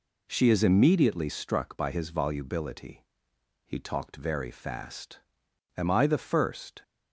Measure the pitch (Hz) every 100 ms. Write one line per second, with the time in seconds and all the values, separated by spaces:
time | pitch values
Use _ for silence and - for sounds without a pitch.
0 | _ _ _ - 123 107 101 95 139 185
1 | 123 85 76 - - 90 - - 73 82
2 | 82 80 73 73 65 87 73 60 64 -
3 | _ _ _ _ _ _ _ 67 - 69
4 | - - 76 76 62 - - 60 - -
5 | - - _ _ _ _ _ - 87 98
6 | 147 151 - 160 120 - - - _ _
7 | _